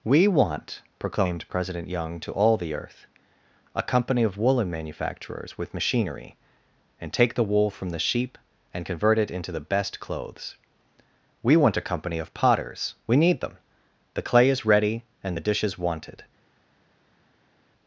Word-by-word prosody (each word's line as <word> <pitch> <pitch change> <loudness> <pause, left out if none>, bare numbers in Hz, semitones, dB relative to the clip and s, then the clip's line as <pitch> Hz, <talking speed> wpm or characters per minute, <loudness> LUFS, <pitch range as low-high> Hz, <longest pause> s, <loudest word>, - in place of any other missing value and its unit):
"We 150 - +6
want," 190 -7 +1 0.2
proclaimed 90 -4 -2
President 90 -2 -4
Young 85 -1 -5
to - - -7
all 110 +2 +4
the 85 -5 -5
earth, - - -10 0.7
"a - - 0
company 125 -1 +2
of 100 -3 0
woolen 120 -4 +2
manufacturers 80 -2 -7
with - - -6
machinery - - -1 0.6
and - - -10
take 120 0 +4
the 120 - +3
wool 105 0 +2
from 95 -2 -7
the 85 - -6
sheep 120 +9 0 0.3
and 90 -1 -6
convert 105 +5 +2
it 110 - +1
into 90 0 -6
the 80 - -4
best 100 +7 -2
clothes. - - -8 0.9
We 145 +8 +6
want 150 - +5
a - - +1
company 85 -2 -4
of 80 - -7
potters; - - +1
we 120 +4 +5
need 170 +3 +4
them; - - -6 0.6
the - - -3
clay 120 +1 +6
is 135 -3 +1
ready 105 +2 +3 0.2
and 90 -3 -4
the 85 - -6
dishes 105 -3 0
wanted... 85 -3 -5
100 Hz, 160 wpm, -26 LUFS, 85-120 Hz, 0.9 s, We